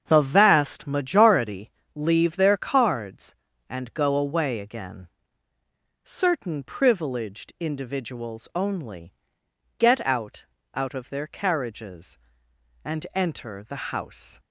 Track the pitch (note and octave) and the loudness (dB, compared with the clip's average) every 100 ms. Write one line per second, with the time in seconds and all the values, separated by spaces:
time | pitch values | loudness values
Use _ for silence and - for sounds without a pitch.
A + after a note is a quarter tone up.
0 | _ D#3 C3+ E3 G#3+ D#3 C#3+ - - C#3+ | _ 4 6 6 6 6 2 -6 -4 -4
1 | C3+ G3 A3+ E3 A2 G2 G#2+ _ _ D3 | 0 6 6 6 0 -6 -12 _ _ -4
2 | D3+ E3 E3 E3+ F#3+ G3+ - C#4 A3+ B2+ | 2 4 2 4 4 4 2 2 4 0
3 | G#2 - - _ _ _ _ B2+ A#2+ - | -6 -12 -18 _ _ _ _ -8 -6 -2
4 | C#3+ C#3+ C#3+ D#3+ D3 A#2 G#2 A2+ F#2 F#2 | 0 2 0 -2 -2 -4 -8 -10 -10 -12
5 | F2+ _ _ _ _ _ _ _ _ _ | -18 _ _ _ _ _ _ _ _ _
6 | - - F4+ F4 F#3 D3+ C3+ - C4+ F#3+ | -16 -2 0 0 -2 -6 -8 2 2 2
7 | D3 B2 G#2+ G2 - _ D#3+ C#3+ B2 C3+ | -2 -4 -6 -10 -18 _ -6 -4 -6 -6
8 | A#2+ A#2+ A#2 A2+ - F3 G3+ G3 B2 F#2 | -6 -8 -8 -8 -8 -4 -2 -4 -8 -12
9 | E2+ _ _ _ _ _ _ _ A3+ B3+ | -14 _ _ _ _ _ _ _ 4 4
10 | - B2+ G#2+ - _ _ _ C3 C3+ C3+ | 2 0 -2 -14 _ _ _ -6 -4 -6
11 | B2 C#3 D3+ - G3 D#3 B2 A2 G#2 F2 | -6 -8 -8 -4 0 0 -2 -6 -12 -12
12 | - - _ _ _ _ _ _ - D#3 | -16 -20 _ _ _ _ _ _ -8 -6
13 | - F#3+ F3+ - A2+ G2+ G#2+ C#3 - A2+ | -4 -2 -2 -4 -10 -12 -10 -10 -6 -6
14 | - - - - _ | -8 -14 -16 -18 _